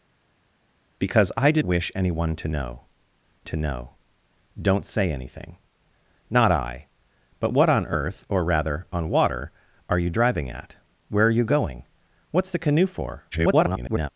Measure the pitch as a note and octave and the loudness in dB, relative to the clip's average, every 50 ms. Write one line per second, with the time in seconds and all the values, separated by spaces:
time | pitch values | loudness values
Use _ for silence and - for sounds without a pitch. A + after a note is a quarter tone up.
0 | _ _ _ _ _ _ _ _ _ _ _ _ _ _ _ _ _ _ _ _ | _ _ _ _ _ _ _ _ _ _ _ _ _ _ _ _ _ _ _ _
1 | G#2 F#2+ - A2+ G2+ - - - B2+ D3 D3+ D#3 D3 F2+ F2+ F2 E2+ - - F#2+ | -4 2 4 4 4 4 2 2 2 4 4 2 2 2 0 0 0 -2 -2 0
2 | F#2 F2+ E2 D#2+ E2 E2 D#2+ - - D#2 D2+ D2 C2 A#1+ A#1+ B1 _ _ _ _ | 0 0 0 0 0 -2 -2 -2 -4 -4 -2 -2 -4 -6 -8 -12 _ _ _ _
3 | _ _ _ _ _ _ _ _ _ - - D#2 D2+ D2+ C2 B1 A#1+ - _ _ | _ _ _ _ _ _ _ _ _ -6 -4 -2 -2 -2 -4 -6 -8 -12 _ _
4 | _ _ _ _ _ _ _ _ _ _ _ G#2+ E2+ G2+ F#2+ G2+ D2 - - A2+ | _ _ _ _ _ _ _ _ _ _ _ -2 0 2 2 2 0 -2 -2 0
5 | G2 F2 D2+ B1+ B1+ B1+ - - - - F2 _ _ _ _ _ _ _ _ _ | 0 0 -2 -4 -6 -10 -12 -14 -16 -16 -18 _ _ _ _ _ _ _ _ _
6 | _ _ _ _ _ _ G#2+ B2 A#2 G2 F2 C#2+ A#1+ A#1+ A#1+ C2+ - _ _ _ | _ _ _ _ _ _ 2 2 4 4 2 0 0 -6 -10 -14 -16 _ _ _
7 | _ _ _ _ _ _ _ _ - G2+ D2+ C3 - E3+ C#3 A#2 F2 - F2+ D2+ | _ _ _ _ _ _ _ _ -4 0 2 2 4 4 4 2 0 -2 -2 -2
8 | C#2+ F2 - - - _ G2+ F#2 E2 E2+ E2+ D#2 D#2 D#2 D2 D#2+ F2 _ - F2 | -2 -4 -6 -10 -8 _ -2 0 2 2 2 2 2 0 -4 -6 -6 _ -4 -4
9 | E2 E2 A2 D#3 D3 F#2 C2 B1 C2+ - _ _ _ _ _ _ _ - F2+ F2 | -2 0 0 0 0 0 -2 -4 -8 -10 _ _ _ _ _ _ _ -2 0 0
10 | F2 F2 E2 A2+ A#2 B2 G#2+ F2 C#2 B1+ A#1 B1 - _ - _ _ _ _ _ | 0 0 0 2 0 2 0 -2 -6 -6 -10 -12 -14 _ -20 _ _ _ _ _
11 | _ _ - G#2 A2 A2+ A2+ A#2 A#2+ A2 C#3+ D3 A2+ D2 B1 A#1+ - _ _ _ | _ _ 2 4 4 4 4 2 2 2 2 0 0 -2 -6 -10 -16 _ _ _
12 | _ _ _ _ _ _ - F3+ F#3 - - F3 - D3 C#3+ D#3 F#3 F3+ - - | _ _ _ _ _ _ -2 -2 -2 0 -6 -2 0 2 2 4 2 0 -2 -8
13 | C#2 A#1+ - - _ _ - - E2 F2+ A2+ D3+ E3+ - F#3 - B2 A#2+ G#2+ G2 | -8 -8 -8 -12 _ _ -2 0 2 4 4 4 2 2 -2 -4 -4 -4 -4 -4
14 | D2+ C#2+ _ | -4 -4 _